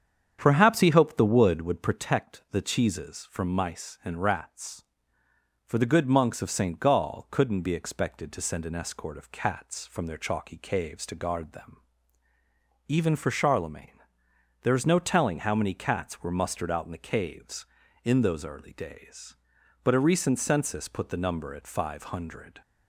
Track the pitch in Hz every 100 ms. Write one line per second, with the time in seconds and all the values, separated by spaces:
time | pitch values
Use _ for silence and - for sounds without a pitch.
0 | _ _ _ _ 147 143 220 226 180 165
1 | 151 - 107 120 104 82 82 87 - -
2 | - 123 - - _ 101 - - 117 82
3 | 71 - - - 90 95 90 80 - -
4 | 90 85 101 90 - - - - _ _
5 | _ _ _ _ _ _ _ 113 120 165
6 | 131 135 123 - - - 92 82 139 123
7 | 76 - - - 131 98 87 85 - -
8 | 85 - 76 - - 85 82 85 80 -
9 | 82 73 - - 104 - - - - -
10 | 82 78 - 82 - 80 - 98 80 78
11 | - 82 87 85 78 - - - _ _
12 | _ _ _ _ _ _ _ _ - 156
13 | 165 151 135 - 151 123 82 76 - _
14 | _ _ _ _ _ _ 120 127 147 175
15 | - 180 143 78 110 107 101 90 - 101
16 | 76 - 87 90 90 - 87 85 80 82
17 | - 117 85 - - - - _ _ _
18 | 117 131 107 80 76 69 - - 76 -
19 | - - - _ _ _ _ _ - 127
20 | 147 180 - 127 - 147 - 76 - -
21 | 80 87 90 85 71 71 - - 80 73
22 | - 92 82 - - - _ _